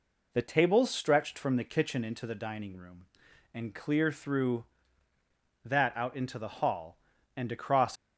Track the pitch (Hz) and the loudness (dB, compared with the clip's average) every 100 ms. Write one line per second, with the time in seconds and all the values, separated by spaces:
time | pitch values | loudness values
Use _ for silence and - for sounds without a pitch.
0 | _ _ _ 120 - 156 175 208 254 - | _ _ _ -4 0 2 6 6 4 0
1 | - 143 - - 139 127 113 - 156 127 | 4 4 4 -6 -2 0 0 -2 0 -2
2 | 113 113 113 107 110 107 101 92 90 90 | -4 -6 -8 -6 -6 -8 -10 -12 -16 -20
3 | 90 _ - - _ 117 113 - - 147 | -20 _ -20 -20 _ -8 -8 -8 0 2
4 | 160 139 143 139 127 120 - _ _ _ | 2 -2 -2 0 2 0 -6 _ _ _
5 | _ _ _ _ _ _ 117 139 131 117 | _ _ _ _ _ _ -2 2 2 0
6 | 127 139 127 120 107 - 143 92 80 - | -4 -4 -6 -6 -10 0 0 0 -8 -18
7 | _ _ _ - 120 117 - 139 143 - | _ _ _ -8 -6 -6 2 4 4 0
8 | _ | _